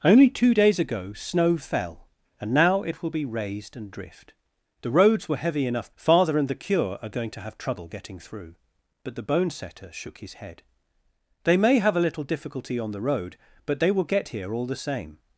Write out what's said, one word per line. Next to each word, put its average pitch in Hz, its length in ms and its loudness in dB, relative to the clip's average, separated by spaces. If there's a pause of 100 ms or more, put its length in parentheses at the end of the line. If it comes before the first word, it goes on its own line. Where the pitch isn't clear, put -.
"Only 247 280 8
two 240 240 2
days 208 240 4
ago 104 340 -4
snow 170 440 0
fell, 98 500 -6 (320)
and 107 160 -4
now 180 260 4
it 185 220 -8
will 165 80 -6
be 156 140 -4
raised 104 520 -6
and 107 140 -12
drift. - 420 -16 (480)
The 123 80 -4
roads 190 400 4
were 147 80 -2
heavy 143 300 -2
enough; 120 280 -4
father 160 420 4
and 139 120 0
the 139 120 -6
cure 131 400 -2
are 110 60 -10
going 117 220 -6
to - 100 -14
have 107 160 -12
trouble 98 320 -8
getting 95 320 -14
through." 85 360 -14 (460)
But 120 140 -10
the 127 60 -8
bone 165 280 0
setter - 440 -14
shook - 240 -14
his - 160 -16
head. 87 280 -16 (840)
"They 170 120 4
may 226 220 4
have 196 180 2
a 175 60 2
little 160 220 -2
difficulty 135 540 -6
on 110 140 -4
the 101 80 -6
road, 107 380 -4 (260)
but 143 160 -4
they 175 120 4
will 190 120 0
get 190 260 -2
here 98 240 -6
all 123 120 -4
the 131 100 -4
same. 90 440 -8 (180)